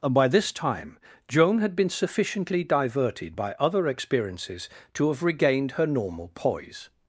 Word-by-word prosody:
And 140 -2 +1
by 135 0 +6
this - - +3
time - - -4 0.3
Joan 165 - +5
had 215 -4 -1
been 195 -1 +2
sufficiently 185 -1 -1
diverted 130 - -1
by 100 -2 -5
other 160 +3 +2
experiences 100 -9 -3 0.2
to 145 - +1
have 150 +2 -3
regained 135 -5 +2
her 160 +3 +1
normal 95 - -4
poise. - - -4
140 Hz, 155 wpm, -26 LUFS, 120-175 Hz, 0.3 s, by